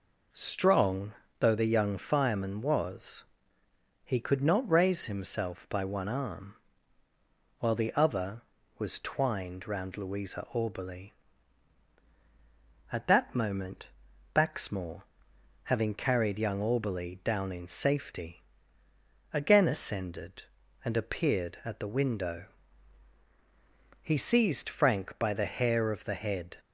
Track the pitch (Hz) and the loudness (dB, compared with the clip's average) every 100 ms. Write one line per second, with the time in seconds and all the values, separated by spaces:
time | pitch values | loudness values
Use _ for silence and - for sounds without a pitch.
0 | _ _ _ - - - 190 185 98 95 | _ _ _ -10 -8 2 4 6 4 2
1 | 101 - _ _ 117 110 113 110 104 95 | -6 -12 _ _ 2 4 4 4 2 -2
2 | - 147 131 101 98 101 131 135 87 101 | 0 2 2 0 -2 -4 0 0 0 -6
3 | - - - _ _ _ _ _ _ _ | -12 -14 -18 _ _ _ _ _ _ _
4 | - 123 - 135 143 202 247 165 185 175 | -4 -2 0 2 4 2 4 4 4 0
5 | - 98 95 - 92 87 - 101 95 98 | -4 -4 -4 -2 -4 -6 -4 -2 -2 -2
6 | 95 127 127 87 101 - _ _ _ _ | -2 -2 -4 -8 -12 -18 _ _ _ _
7 | _ _ _ _ _ _ 117 110 110 - | _ _ _ _ _ _ 0 2 0 4
8 | 156 107 92 113 _ _ _ _ 104 - | 2 2 -4 -8 _ _ _ _ -6 -4
9 | - - 135 101 92 90 107 101 92 98 | -6 -2 0 0 -4 -10 -6 -6 -6 -6
10 | 95 101 98 - - 120 113 101 92 90 | -6 -6 -6 -8 -6 -4 -2 -4 -8 -10
11 | 98 _ _ _ _ _ _ _ _ _ | -14 _ _ _ _ _ _ _ _ _
12 | _ _ _ _ - _ _ _ - 117 | _ _ _ _ -20 _ _ _ -6 -6
13 | - 208 - 127 107 98 95 - - - | 4 4 4 -2 0 -2 -4 -10 -16 -20
14 | - - - - 156 - - 101 87 90 | -20 -20 -2 0 0 -2 -4 -4 -6 -10
15 | - _ _ - _ _ - 117 110 104 | -16 _ _ -20 _ _ -2 0 2 0
16 | - 123 107 101 107 98 107 120 107 90 | 0 2 0 0 -2 0 0 0 0 -2
17 | 90 92 - 104 98 90 87 - 139 143 | -4 -4 -2 0 -2 -4 -8 -2 0 0
18 | - - 82 - _ _ _ _ _ _ | -4 -10 -10 -12 _ _ _ _ _ _
19 | _ _ _ 151 143 208 170 147 - 98 | _ _ _ -4 6 6 6 2 -2 -2
20 | 92 82 87 - - _ _ _ 123 113 | -4 -8 -12 -16 -20 _ _ _ -2 -2
21 | - - 160 101 87 - 117 113 104 123 | -2 -2 0 2 -2 -6 -10 -6 -4 0
22 | 139 110 90 85 95 _ _ - - - | 0 0 -4 -6 -12 _ _ -20 -20 -20
23 | - _ _ _ _ _ _ _ _ - | -20 _ _ _ _ _ _ _ _ -18
24 | - 151 - 240 214 139 - - 139 101 | 0 2 4 4 4 2 -2 2 4 4
25 | 95 - 110 104 98 - 120 117 110 104 | -4 -2 0 0 -2 0 2 2 0 -2
26 | - 98 107 95 85 - _ | -4 -4 -2 -4 -6 -16 _